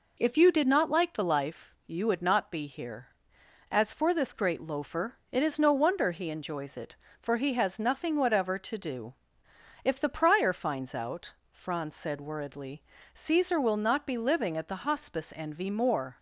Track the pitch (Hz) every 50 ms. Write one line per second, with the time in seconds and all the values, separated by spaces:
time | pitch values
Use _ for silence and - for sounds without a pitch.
0 | _ _ _ _ - 240 - 294 339 359 - 311 285 254 269 294 - - 294 320
1 | 349 339 - - 190 170 156 143 139 151 165 - - - _ _ _ - 165 170
2 | 208 226 190 170 175 180 196 208 - _ - 156 147 139 - - 127 120 110 117
3 | 127 _ _ _ _ _ _ _ - _ _ _ _ _ - 208 214 - - -
4 | 302 339 359 330 269 - - - 208 180 165 - - 156 151 143 143 - - 165
5 | 190 247 - _ _ _ - 247 294 311 - - 302 294 294 262 294 339 403 359
6 | 240 180 170 160 185 160 156 156 143 - 156 143 139 139 - 123 104 - - _
7 | _ - - _ - - 233 226 254 294 247 240 208 185 - - 214 240 269 -
8 | - 330 311 294 269 240 220 196 185 185 185 190 - - 226 196 - 165 131 123
9 | 107 120 - _ _ _ _ _ _ _ - - - - - - - 262 262 -
10 | - 285 - - 320 330 381 427 330 190 175 - - 160 143 131 131 127 - 127
11 | 117 120 143 175 - - - _ _ _ _ - - 190 175 170 160 156 - -
12 | - 165 147 143 143 147 156 151 147 139 - 143 139 131 139 - _ _ - -
13 | - - _ - - - 311 349 359 - 359 320 262 226 214 214 208 220 247 285
14 | - - 254 233 226 247 320 311 247 180 160 160 156 - 196 185 190 285 302 277
15 | - - - 160 151 - - - 160 151 151 156 185 196 202 214 240 254 214 147
16 | 131 131 131 _